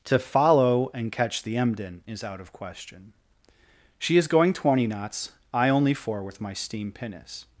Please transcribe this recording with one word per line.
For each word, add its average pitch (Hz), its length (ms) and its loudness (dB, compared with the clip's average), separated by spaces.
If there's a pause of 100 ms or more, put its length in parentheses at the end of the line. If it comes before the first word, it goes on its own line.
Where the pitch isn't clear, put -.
To 135 120 2
follow 131 760 4
and 113 180 -6
catch - 320 -4
the 113 140 -4
Emden 104 500 -2
is 110 160 -12
out 98 180 -10
of 90 100 -18
question. 95 640 -16 (880)
She - 180 2
is 170 100 4
going 170 260 4
twenty 131 340 2
knots, 107 420 -8 (240)
I 123 160 2
only 139 240 4
four 110 300 -6
with 98 180 -10
my 101 120 -8
steam 104 380 -8
pinnace. 92 540 -14 (140)